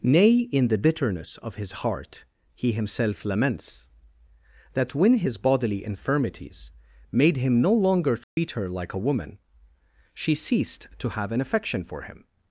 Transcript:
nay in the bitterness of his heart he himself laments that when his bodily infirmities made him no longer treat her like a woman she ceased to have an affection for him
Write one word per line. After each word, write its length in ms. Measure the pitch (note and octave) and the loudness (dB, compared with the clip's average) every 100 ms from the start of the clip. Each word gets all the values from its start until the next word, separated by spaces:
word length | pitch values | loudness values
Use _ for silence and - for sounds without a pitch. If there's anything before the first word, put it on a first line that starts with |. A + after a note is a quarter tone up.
nay 460 | B2 D#3 G#3+ A#3+ A#3+ | 6 6 6 4 2
in 180 | C3+ B2 | 2 2
the 100 | G#2+ | 4
bitterness 580 | C#3+ D#3+ B2 F2 E2 - | 2 2 -2 -2 -6 -10
of 120 | A#2 | -10
his 280 | A2 G2 - | -8 -8 -4
heart 420 | A#2+ D2+ - - - _ _ | -4 -4 -10 -18 -20 _ _
he 160 | - B2 | -4 -2
himself 520 | G#2+ G#2+ - A2+ G2+ | 0 -2 0 0 -2
laments 640 | G#2 G2 C3+ F#2 - - - _ - _ _ _ _ - - | -2 0 0 -2 -8 -12 -16 _ -20 _ _ _ _ -20 -8
that 220 | C3 C3 | -4 -2
when 220 | C#3 G3+ B3 | 2 4 4
his 200 | E3 A2 | 2 0
bodily 480 | C3 C3 A#2 G2+ | 0 2 0 -2
infirmities 880 | G2 G2+ - C#3+ A2+ - C2 - - - _ - - | -4 -6 -2 0 -2 -6 -14 -12 -14 -16 _ -20 -4
made 260 | A#2 D#3 C#3 | 2 4 4
him 240 | C3 A#2+ | 2 4
no 100 | D#3+ | 4
longer 460 | A3+ F#3+ F#3 D3+ A#2 | 4 4 2 0 -2
treat 340 | - - E3 | -4 -4 -4
her 160 | A#2 F#2 | -4 -4
like 260 | F2+ F2 | -4 -6
a 100 | F#2+ | -4
woman 340 | A2+ C3 D2+ - _ _ - _ _ _ _ | -2 -2 -4 -14 _ _ -20 _ _ _ _
she 180 | - - | -6 -2
ceased 540 | D3+ - A3 - - - - | 0 2 0 0 -4 -8 -8
to 120 | A#2 | -6
have 220 | - G2+ | -4 -2
an 80 | A#2 | -2
affection 440 | C3+ A3 - G2 | 0 -2 -2 -4
for 180 | E2+ D2+ | -4 -10
him 240 | - - _ _ _ | -12 -18 _ _ _